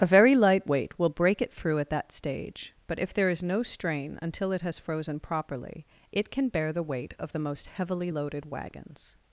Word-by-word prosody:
A - - +6
very 200 +8 +10
light 195 -7 +7
weight 140 -3 0
will 170 -2 +3
break 180 +6 +3
it - - -7
through 155 -3 0
at 145 0 -2
that 150 - -2
stage, - - -7
but - - -4
if 185 +1 -3
there 195 -2 +4
is 180 0 -1
no 185 +5 +1
strain 155 - -3
until 170 +4 -3
it 185 -2 -2
has 170 -3 -3
frozen 155 -2 -4
properly, 155 -1 -6 0.3
it 205 +1 -1
can 270 -1 +1
bear 155 -6 -1
the 170 - -1
weight 135 -7 -5
of - - -8
the 155 -1 -2
most 145 -1 -3
heavily 180 -2 -3
loaded 145 -2 -5
wagons." 140 - -11
165 Hz, 210 wpm, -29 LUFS, 150-190 Hz, 0.3 s, very